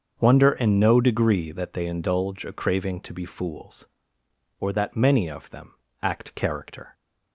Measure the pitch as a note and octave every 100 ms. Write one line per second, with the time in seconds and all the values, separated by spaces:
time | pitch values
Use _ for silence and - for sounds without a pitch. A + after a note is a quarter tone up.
0 | _ _ A#2+ C3+ C#3 C#3 A2+ G2+ G#2+ A#2+
1 | B2 A2 A2+ F#2+ D#2+ E2+ F2+ F2+ E2+ F2
2 | E2+ F#2 F#2+ F#2+ - - G2+ F#2 F#2+ F2+
3 | - F2 F2 - F2+ D#2 - - - _
4 | _ _ _ _ _ _ G2 G#2 G2+ A2+
5 | C3 C3+ E2+ D2 - - D2+ _ _ _
6 | G2 - - - F2 D2+ - - - _
7 | _ _ _